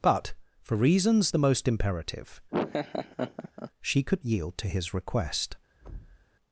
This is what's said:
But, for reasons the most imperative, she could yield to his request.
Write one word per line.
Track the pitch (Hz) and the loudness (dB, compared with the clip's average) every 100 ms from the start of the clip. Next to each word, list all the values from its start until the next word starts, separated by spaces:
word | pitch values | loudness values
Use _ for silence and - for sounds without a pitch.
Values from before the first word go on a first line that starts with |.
But, | 175 123 - - - _ | 2 2 -2 -10 -12 _
for | - | -4
reasons | 104 131 185 196 226 185 | 4 6 6 6 4 4
the | 160 | 4
most | 139 131 - | 4 4 2
imperative, | 110 101 87 - - - - - - - 302 - - - - - - - - - _ | 2 2 0 -6 -10 -14 -18 -6 -4 -2 -6 -6 -8 -8 -8 -8 -8 -14 -14 -16 _
she | - 139 | 0 0
could | 135 - | 2 -2
yield | 120 107 82 - | 0 -2 -2 -6
to | 98 | -4
his | 92 87 | -4 -4
request. | 92 - 120 80 - - - _ _ - - - - _ _ _ | -6 -2 -2 -2 -4 -6 -10 _ _ -14 -14 -16 -20 _ _ _